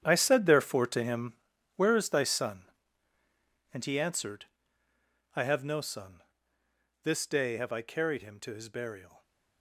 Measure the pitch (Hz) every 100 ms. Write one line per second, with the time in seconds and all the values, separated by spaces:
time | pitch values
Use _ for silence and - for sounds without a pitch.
0 | - 175 - 262 180 143 - 135 123 127
1 | 117 120 120 _ _ _ _ - 196 233
2 | - 151 127 - 120 95 - _ _ _
3 | _ _ _ _ _ _ _ 131 143 139
4 | 170 165 104 104 - _ _ _ _ _
5 | _ _ _ - 131 143 139 151 135 107
6 | 95 90 _ _ _ _ _ _ _ _
7 | 156 160 - 147 127 113 120 117 113 -
8 | 160 135 104 104 - 107 113 123 120 101
9 | 90 - _ _ _ _